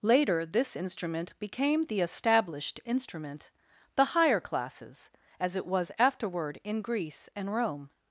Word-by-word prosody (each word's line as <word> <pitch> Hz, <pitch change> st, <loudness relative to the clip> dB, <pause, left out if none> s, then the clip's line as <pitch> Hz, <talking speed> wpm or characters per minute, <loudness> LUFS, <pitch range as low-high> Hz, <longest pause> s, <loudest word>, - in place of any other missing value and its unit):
Later 210 Hz, -, +5 dB
this 235 Hz, +11 st, 0 dB
instrument 175 Hz, -2 st, -5 dB
became 275 Hz, +9 st, +1 dB
the 215 Hz, -11 st, -1 dB
established 175 Hz, -4 st, +2 dB
instrument 165 Hz, -, -5 dB, 0.4 s
the 270 Hz, -, +7 dB
higher 330 Hz, -1 st, +6 dB
classes, -, -, -7 dB, 0.3 s
as 180 Hz, +1 st, -1 dB
it 190 Hz, -, -2 dB
was 180 Hz, -2 st, 0 dB
afterward 190 Hz, -, +1 dB
in 210 Hz, +2 st, -3 dB
Greece 205 Hz, -9 st, -5 dB
and 200 Hz, 0 st, -4 dB
Rome. 145 Hz, -12 st, -2 dB
200 Hz, 135 wpm, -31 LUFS, 170-235 Hz, 0.4 s, the